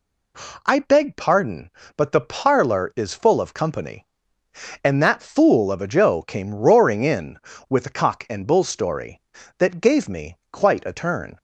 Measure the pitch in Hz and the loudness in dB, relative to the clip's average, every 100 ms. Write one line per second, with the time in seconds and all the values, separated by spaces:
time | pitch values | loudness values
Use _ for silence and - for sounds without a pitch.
0 | _ _ _ - - - - 269 - 285 | _ _ _ -20 -20 -6 0 0 4 2
1 | 294 - - 190 139 82 78 _ - - | 2 -4 2 2 2 -8 -14 _ -18 -4
2 | 147 156 - - 277 277 143 98 92 - | 0 0 -2 -2 2 2 2 0 -2 -6
3 | 104 - 226 151 90 - 160 113 73 52 | -8 0 2 2 -2 -4 -6 -4 -10 -14
4 | _ _ _ _ _ - - - 143 139 | _ _ _ _ _ -20 -20 -4 -2 2
5 | 160 - - - 320 147 98 95 98 139 | 0 -2 -4 2 4 4 0 -4 -2 2
6 | 202 85 - 113 95 104 127 233 170 104 | 2 0 -6 -8 -8 0 4 4 4 0
7 | 139 117 73 - - - _ 127 135 - | -2 -2 -6 -16 -20 -20 _ -4 -4 -2
8 | 147 - - 104 95 175 170 - 92 73 | -2 -4 -12 -10 0 0 0 -4 -6 -6
9 | 57 - _ - - _ 180 175 220 294 | -10 -18 _ -20 -20 _ -2 2 2 2
10 | 143 87 76 - _ - 202 156 - - | -2 -10 -12 -16 _ 0 2 2 -4 -8
11 | 170 147 57 - | -6 -6 -10 -16